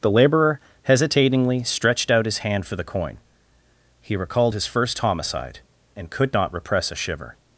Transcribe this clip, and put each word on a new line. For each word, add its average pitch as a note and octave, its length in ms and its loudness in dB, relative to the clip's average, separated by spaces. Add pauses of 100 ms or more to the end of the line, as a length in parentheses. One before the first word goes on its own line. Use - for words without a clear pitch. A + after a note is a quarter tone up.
The G#2+ 100 2
laborer D3 480 4 (240)
hesitatingly C3 800 2
stretched - 460 0
out A2+ 160 4
his G#2+ 140 -4
hand G2+ 260 -2
for - 100 -8
the F2 80 -6
coin. E2 360 -6 (800)
He - 140 -6
recalled A2 400 0
his G#2 120 -4
first A#2+ 340 -4
homicide, D2+ 600 -4 (380)
and F2 120 -12
could C3 240 -2
not G2 200 0
repress F2 400 -4
a - 20 -12
shiver. D2 400 -8 (220)